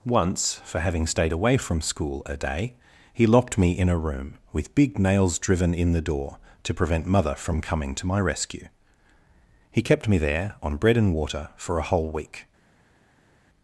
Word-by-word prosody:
Once, 115 -7 +1
for - - -4
having 85 -1 -1
stayed 80 0 +1
away 120 +11 +3
from 85 -8 -3
school 75 -4 -3
a - - -8
day, 120 +4 -4 0.4
he 115 -1 +4
locked 125 +1 +5
me 90 -1 +3
in 90 -1 +2
a 85 - +2
room, 70 -4 -6
with 75 - -6
big 145 -4 +4
nails 95 -3 +3
driven 90 -2 +1
in 85 0 +1
the 85 -1 +1
door, 70 -4 -5 0.3
to - - -2
prevent 80 -1 -1
mother 95 +1 +2
from - - -4
coming 70 -6 -4
to 80 - -6
my 95 +2 0
rescue. 90 -7 -2 1.0
He - - +1
kept - - +2
me 100 -3 +5
there 80 +7 -1
on 75 -1 -4
bread 115 +9 +4
and 105 -6 +4
water 75 -2 -4
for - - -4
a - - -3
whole 80 -4 0
week. 75 -1 -9
85 Hz, 185 wpm, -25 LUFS, 80-100 Hz, 1.0 s, locked